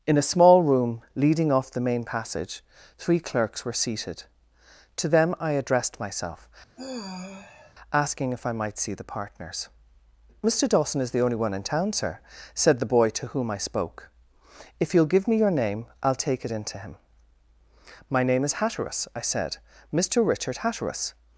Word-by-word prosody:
In 155 -1 +5
a 145 0 +4
small 180 +1 +9
room 125 -5 +2
leading 155 +3 +3
off 130 0 +2
the 125 -1 -3
main 120 -1 -1
passage, 115 -1 -6 0.3
three 170 0 +1
clerks 115 -6 -3
were 120 - -5
seated. 120 -3 -3 0.7
To 165 - -1
them 165 +2 +4
I 160 -2 -2
addressed 130 -4 0
myself, - - -7 1.4
asking 145 -3 0
if 125 0 -7
I 120 - -1
might 105 -2 -5
see 100 - -2
the - - -15
partners. - - -8 0.7
"Mister 225 +5 +3
Dawson 145 - +2
is 125 - -4
the 125 - 0
only 125 -1 +2
one 110 -2 -2
in 95 +1 -6
town, 165 - -1
sir," - - -2 0.4
said - - +5
the 130 -1 -2
boy 115 -2 +6
to - - -5
whom 125 -6 -4
I 100 - -5
spoke. - - -5 0.7
"If 170 0 -1
you'll 160 -2 +5
give 190 +1 +4
me 225 -1 +3
your 215 -2 +4
name, 115 - -1 0.2
I'll 135 -1 +2
take 130 -1 -2
it 120 - -4
in 110 -1 -5
to - - -7
him." - - -14 1.1
"My 130 -1 +3
name 130 +2 +2
is 145 - -1
Hatteras," 220 +1 -2
I - - -8
said. - - -1 0.3
"Mister 180 +8 +3
Richard 130 - -1
Hatteras." 230 0 -3
130 Hz, 175 wpm, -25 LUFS, 120-165 Hz, 1.4 s, small